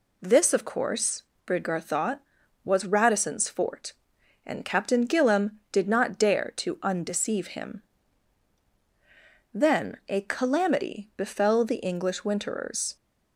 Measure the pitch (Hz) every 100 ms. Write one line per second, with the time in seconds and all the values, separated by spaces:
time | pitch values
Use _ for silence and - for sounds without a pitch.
0 | _ _ 180 262 - - - - - 233
1 | - - _ _ - 180 165 160 165 151
2 | 175 277 _ _ _ _ - 190 190 208
3 | 233 202 - - - - - - - -
4 | _ _ _ _ - 127 - 180 208 240
5 | 240 330 262 202 202 214 _ 196 190 226
6 | 254 - 208 180 - - - - 196 180
7 | 165 175 - 214 - - - 196 _ _
8 | _ _ _ _ _ _ _ _ _ _
9 | _ - - _ _ 202 302 202 98 -
10 | - 196 196 - 254 294 359 233 - -
11 | 202 - 190 - 208 226 233 254 185 175
12 | 185 185 208 208 - - - - - -
13 | _ _ _